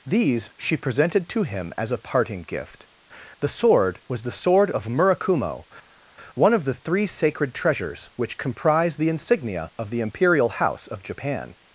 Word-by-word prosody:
These 125 - +1
she 160 - 0
presented 155 +7 +1
to 225 -3 0
him 95 - -7
as - - -3
a - - 0
parting 95 - -1
gift. 80 - -10 0.5
The - - 0
sword 95 -1 +3
was 120 -4 -5
the 120 - -5
sword 190 +2 +4
of 110 - -3
Murakumo, 180 +2 +1 0.7
one 205 - +5
of 220 -11 +2
the 135 - 0
three 190 - -1
sacred 150 -6 0
treasures - - -2
which - - -4
comprise 155 +5 +1
the 155 +1 +1
insignia 115 - -1
of 115 -1 -7
the 120 0 -2
Imperial 130 - +3
House - - -2
of - - -11
Japan. - - -7
150 Hz, 165 wpm, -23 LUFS, 115-180 Hz, 0.7 s, one